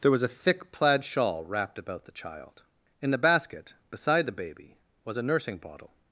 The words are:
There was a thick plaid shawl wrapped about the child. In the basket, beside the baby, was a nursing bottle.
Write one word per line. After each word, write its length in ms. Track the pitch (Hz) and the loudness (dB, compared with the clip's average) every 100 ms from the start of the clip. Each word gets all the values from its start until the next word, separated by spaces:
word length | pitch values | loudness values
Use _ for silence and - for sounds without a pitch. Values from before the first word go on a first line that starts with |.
There 100 | 143 | 4
was 120 | 131 | 4
a 180 | 123 - | 0 0
thick 300 | 180 180 - | 0 0 -4
plaid 320 | - 147 139 | 0 2 2
shawl 420 | - - 113 82 | 0 0 0 0
wrapped 320 | 82 104 95 - | -4 -4 -4 -6
about 280 | 98 90 | -8 -10
the 60 | - | -10
child. 520 | - 85 78 69 - _ _ _ _ | -14 -12 -12 -16 -20 _ _ _ _
In 80 | 139 | -2
the 80 | 131 | 2
basket, 560 | 156 170 - - - - _ | 4 4 0 -16 -16 -20 _
beside 360 | - - 160 135 | -4 2 4 2
the 140 | 98 | -4
baby, 380 | 87 73 73 _ _ _ | -10 -10 -20 _ _ _
was 140 | - 113 | -8 -4
a 60 | |
nursing 340 | 123 160 - 92 | 0 0 -2 -10
bottle. 340 | 87 73 - _ _ | -12 -16 -20 _ _